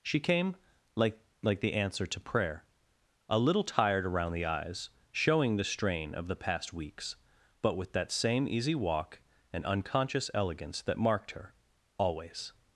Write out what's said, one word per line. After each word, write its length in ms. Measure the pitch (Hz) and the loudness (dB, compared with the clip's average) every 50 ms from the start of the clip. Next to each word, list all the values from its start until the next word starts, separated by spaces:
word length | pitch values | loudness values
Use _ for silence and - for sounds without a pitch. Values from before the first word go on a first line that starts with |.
| _ | _
She 160 | - - 151 | 0 -2 0
came 360 | 147 - 175 170 180 190 180 - _ _ _ _ _ _ _ | 2 4 4 4 4 0 -2 -6 _ _ _ _ _ _ _
like 240 | 113 113 110 107 - _ _ _ _ - | 2 2 2 2 -4 _ _ _ _ 2
like 180 | 110 101 95 | 2 2 2
the 120 | - 107 - | 2 0 2
answer 320 | 107 101 98 - - 95 | 2 0 0 0 -2 -2
to 120 | - - 92 | -2 -4 -8
prayer, 460 | - - - 120 98 80 76 78 - _ _ _ _ _ _ _ _ _ _ _ _ - | -6 -2 0 0 0 0 -4 -8 -12 _ _ _ _ _ _ _ _ _ _ _ _ 0
a 80 | - | 2
little 260 | 113 120 147 180 214 196 | 4 4 4 4 2 0
tired 420 | - - - 110 104 98 98 92 | 2 2 2 4 4 4 2 2
around 280 | 92 90 90 85 85 85 | 0 0 0 0 0 -2
the 120 | 85 85 | -2 0
eyes, 440 | 82 80 76 78 85 90 - - - _ _ _ _ | 0 -2 -2 -4 -6 -8 -10 -10 -14 _ _ _ _
showing 460 | - - - 156 156 160 143 120 107 | -4 0 2 2 4 4 2 2 2
the 60 | 101 98 | 2 0
strain 520 | - - - 110 98 90 82 78 73 - | -2 -2 0 0 0 0 0 -4 -6 -6
of 120 | - 85 | -8 -4
the 80 | 90 90 | -4 -6
past 380 | - - 98 87 80 - - - | -4 -2 -2 -2 -2 -4 -8 -8
weeks, 420 | 85 78 73 - - - - - _ _ _ _ _ _ _ _ _ | -8 -8 -8 -10 -10 -12 -12 -12 _ _ _ _ _ _ _ _ _
but 160 | - 110 85 | 0 0 2
with 160 | 92 90 - - | 0 -4 -2 0
that 180 | 92 90 - | -2 0 0
same 360 | - - - 117 120 131 143 | -2 0 2 2 2 2 0
easy 280 | - 107 117 120 151 165 | 0 0 0 0 0 0
walk 460 | 147 104 85 78 78 78 - - - _ _ _ _ _ _ - | 0 2 2 2 0 -2 -4 -12 -20 _ _ _ _ _ _ -6
and 100 | 85 - | -4 -2
unconscious 680 | - 98 98 95 - - 135 131 131 - 139 - - - | 0 0 0 -2 0 0 0 0 0 -2 -4 -4 -2 -2
elegance 480 | 104 101 90 80 71 73 78 - - | -2 -2 -2 -4 -6 -8 -10 -10 -6
that 160 | - - - | -4 -4 -2
marked 340 | - 113 113 110 98 - - | 2 2 2 2 0 -2 -8
her, 220 | - - - - _ _ _ _ _ _ _ _ _ - | -14 -14 -14 -16 _ _ _ _ _ _ _ _ _ 0
always. 520 | 101 90 82 80 82 82 - - - - - _ _ _ _ | 0 0 0 -2 -10 -12 -12 -12 -12 -12 -16 _ _ _ _